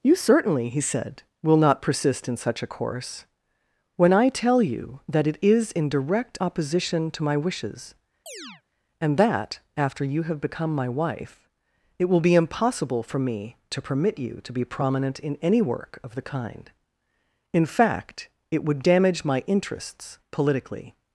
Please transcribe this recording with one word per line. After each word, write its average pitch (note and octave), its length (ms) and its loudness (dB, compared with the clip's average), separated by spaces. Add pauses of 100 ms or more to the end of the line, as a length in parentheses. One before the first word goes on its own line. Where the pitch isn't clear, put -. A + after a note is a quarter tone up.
"You D4 120 6
certainly," F#3+ 540 2
he C3+ 120 -2
said, - 400 -4 (220)
"will D#3 140 6
not D3+ 240 6
persist - 480 -2
in A#2+ 80 -4
such - 260 -4
a - 40 -10
course, - 580 -10 (720)
when F3+ 160 6
I A#3 160 6
tell B3 320 2
you C3+ 480 -4
that D#3 180 0
it D#3 140 -2
is G#3+ 320 4
in D3+ 160 0
direct D3+ 500 -2
opposition E3 720 -2
to - 120 -6
my D3 120 0
wishes; D3 600 -6 (1040)
and D3 180 0
that, D3 400 0 (180)
after C#3+ 280 -2
you C#3 200 -2
have D#3 160 -6
become D#3+ 360 -4
my B2+ 120 -2
wife, C3 600 -6 (500)
it F3+ 80 0
will F3+ 140 4
be F3 160 4
impossible E3 680 0
for - 160 -6
me A#2 380 -4 (140)
to - 120 -6
permit D3 380 -2
you - 240 -8
to - 80 -14
be A#2+ 120 -2
prominent C3+ 540 -2
in C#3+ 240 -6
any G#3 200 4
work - 420 -4
of A#2+ 100 -14
the C3 80 -8
kind. - 480 -8 (800)
In E3 140 4
fact, - 640 0 (240)
it D#3+ 120 -2
would D3 200 -2
damage F3+ 400 4
my C3+ 240 0
interests - 720 -6 (100)
politically." C3 680 -4 (180)